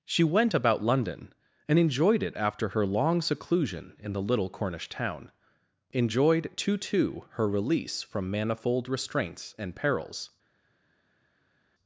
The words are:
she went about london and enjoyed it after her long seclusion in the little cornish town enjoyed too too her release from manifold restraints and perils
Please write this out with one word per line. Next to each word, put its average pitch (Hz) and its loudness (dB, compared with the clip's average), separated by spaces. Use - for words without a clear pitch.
she - 2
went 190 4
about 117 2
london 110 0
and 151 4
enjoyed 165 4
it 87 -4
after 107 0
her 104 2
long 143 2
seclusion 143 -2
in 107 -6
the 98 -2
little 101 0
cornish 90 -6
town 92 -6
enjoyed 131 2
too 202 0
too 170 0
her 110 0
release 104 -2
from 95 -4
manifold 113 -2
restraints 127 -6
and 92 -8
perils - -4